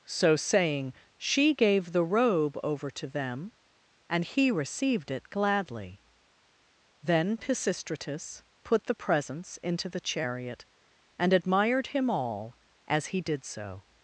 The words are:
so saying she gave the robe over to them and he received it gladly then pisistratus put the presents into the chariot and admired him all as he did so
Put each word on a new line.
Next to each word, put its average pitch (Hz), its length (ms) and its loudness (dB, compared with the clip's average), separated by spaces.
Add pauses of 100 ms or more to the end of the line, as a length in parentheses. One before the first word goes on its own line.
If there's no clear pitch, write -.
so 160 300 4
saying 147 580 0 (240)
she 294 360 2
gave 196 380 2
the 175 120 2
robe 175 580 2
over 143 280 -4
to - 180 -10
them 135 440 -4 (560)
and 170 160 0
he 269 260 2
received 196 600 -2
it 135 200 -6
gladly 175 720 -2 (1000)
then 175 360 2
pisistratus - 1040 -4 (220)
put 226 220 0
the 247 80 -2
presents 151 680 -2
into 175 260 -2
the 175 120 -6
chariot 123 680 -6 (520)
and 180 140 4
admired 202 560 4
him 262 220 0
all 120 460 -4 (320)
as 151 200 0
he 185 140 -2
did 147 220 -4
so 95 400 -10 (200)